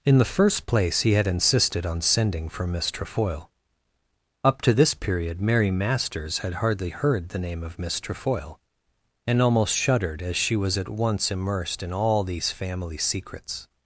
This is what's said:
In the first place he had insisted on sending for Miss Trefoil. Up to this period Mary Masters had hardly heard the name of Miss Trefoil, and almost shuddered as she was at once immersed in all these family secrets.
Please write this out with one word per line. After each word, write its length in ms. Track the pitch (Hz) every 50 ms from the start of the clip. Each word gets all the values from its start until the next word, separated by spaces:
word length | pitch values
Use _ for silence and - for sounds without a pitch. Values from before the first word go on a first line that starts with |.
| _
In 140 | 143 135
the 160 | 131 117 - -
first 320 | - 196 214 - - -
place 360 | - - 110 95 85 - -
he 100 | - 113
had 160 | 101 104 101
insisted 580 | 98 92 87 - - - 127 - - - 104 87
on 160 | 85 85 85
sending 480 | 82 - - 113 113 107 87 80 80 80
for 160 | - - 92
Miss 240 | 87 87 85 - -
Trefoil. 600 | - - 95 - - 113 110 92 80 76 - _ _ _ _ _ _ _ _ _ _ _ _ _ _ _ _ _ _ _ -
Up 160 | 131 - - -
to 100 | 127 110
this 220 | 113 156 - -
period 440 | - - - 92 87 85 82 85 90
Mary 300 | 98 110 117 117 107 98
Masters 680 | 92 92 98 110 131 120 - - - 80 78 80 - -
had 160 | - 95 87
hardly 340 | - 110 113 107 95 95 87
heard 400 | - - - 147 131 95 85 87
the 100 | - 95
name 240 | 90 87 85 82 82
of 140 | 80 -
Miss 220 | - 87 82 - -
Trefoil, 600 | - - 110 - - 135 127 85 73 78 - _ _ _ _ _ _ _ _ _ _ _ _ _ _
and 160 | - 120 120 127
almost 320 | 123 117 113 107 - -
shuddered 480 | - - - 131 117 98 82 80 80 85
as 120 | 90 90
she 200 | - - - 117
was 200 | 107 98 95 92
at 140 | 98 92 -
once 400 | 110 107 113 113 104 98 - -
immersed 540 | 101 92 92 98 101 95 85 - - - 98
in 100 | 87 90
all 300 | 95 107 113 110 107 98
these 260 | 92 90 82 - -
family 480 | - - 98 92 92 92 90 85 80
secrets. 680 | - - - - 95 - - - - _ - - - - _ _ _ _